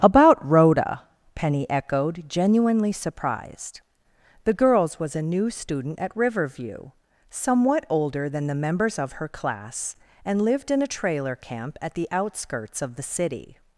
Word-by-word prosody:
"About 280 - +9
Rhoda?" 160 +2 +5 0.3
Penny 145 -4 -1
echoed, 140 +5 -1
genuinely 215 +6 +3
surprised. - - -6 0.6
The 220 - +4
girls 220 - +4
was 160 -2 -5
a 160 - -2
new 185 +8 -1
student 150 - -6
at 185 0 -6
Riverview, 150 - -3 0.4
somewhat 260 +4 +2
older 145 -2 -1
than 145 0 -4
the 145 - -3
members 175 +10 -1
of 140 -2 -4
her 155 - -7
class, 110 -6 -6 0.3
and 200 +1 0
lived 260 +6 0
in 280 0 +3
a 280 - 0
trailer 150 - -3
camp 125 +4 -11
at 160 - -7
the 170 -1 -3
outskirts 185 - -4
of 130 -4 -6
the 140 - -10
city. 160 -3 -5
160 Hz, 150 wpm, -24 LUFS, 140-215 Hz, 0.6 s, About